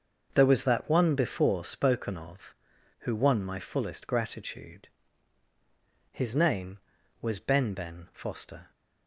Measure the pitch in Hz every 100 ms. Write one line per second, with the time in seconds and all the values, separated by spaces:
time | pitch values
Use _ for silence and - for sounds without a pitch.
0 | _ _ _ - 135 127 - 120 - 160
1 | 170 135 123 - 139 92 85 - 139 123
2 | - 90 82 90 - _ _ _ _ _
3 | - 110 139 117 95 95 - 143 104 -
4 | - 120 110 - - - 85 82 - _
5 | _ _ _ _ _ _ _ _ _ _
6 | _ - 120 123 165 101 92 98 _ _
7 | _ _ 117 101 - 139 120 92 85 85
8 | 87 - 110 - - 78 87 _ _ _